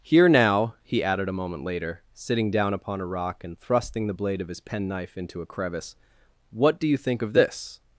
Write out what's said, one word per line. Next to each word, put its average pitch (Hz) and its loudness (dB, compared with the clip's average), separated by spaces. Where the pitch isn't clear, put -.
"Here 170 6
now," 113 6
he 117 -2
added 95 -2
a 95 -4
moment 90 -6
later, 85 -6
sitting 113 -2
down 101 0
upon 98 -6
a 92 -8
rock 90 -6
and 85 -12
thrusting 117 -2
the 104 -4
blade 98 -4
of 82 -6
his 87 -12
penknife 95 -6
into 90 -10
a 80 -8
crevice, 85 -8
"what 143 0
do 156 -2
you 143 2
think 123 -2
of 110 -4
this?" - 0